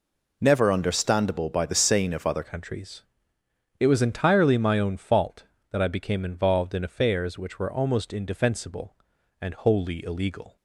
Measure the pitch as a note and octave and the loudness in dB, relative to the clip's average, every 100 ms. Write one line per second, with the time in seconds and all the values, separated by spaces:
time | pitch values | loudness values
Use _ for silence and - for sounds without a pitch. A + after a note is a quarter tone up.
0 | _ _ _ _ B2+ C#3 G#2+ F#2+ F2 - | _ _ _ _ 4 6 4 2 0 0
1 | - G#2+ G2+ F2 D#2+ E2 E2 - - G#2 | 0 2 0 -2 -2 -2 -2 0 2 2
2 | F#2 D#2+ E2 D#2 - F2 - - G2 - | 0 -2 -2 -4 -6 -12 -10 -12 -12 -18
3 | _ _ _ _ _ _ _ _ C3 B2+ | _ _ _ _ _ _ _ _ 2 4
4 | A#2+ - D#3+ G3 D#3 B2 A2 G#2+ G2+ F#2 | 2 2 2 4 4 4 2 2 0 -4
5 | - A2 E2+ - _ _ _ G2+ F#2 F#2 | 0 0 0 -10 _ _ _ -2 -2 -2
6 | - G2 F#2 F2+ F#2+ F#2 F2+ F#2 F2+ - | -4 -4 -4 0 2 2 0 -4 -6 -2
7 | B2 F#2 F2+ - F#2 - F#2+ - C3+ B2 | 0 0 -4 -8 -12 -6 -6 -2 -2 -2
8 | - G#2 G2 F#2+ A#2+ A2+ F2 F2 F2+ _ | -2 -8 -6 0 0 0 -8 -10 -12 _
9 | _ _ _ _ F#2+ - A2+ G#2+ F2+ E2 | _ _ _ _ -10 0 2 2 0 -6
10 | E2+ F2 F#2+ - - _ | -6 -4 -4 -6 -18 _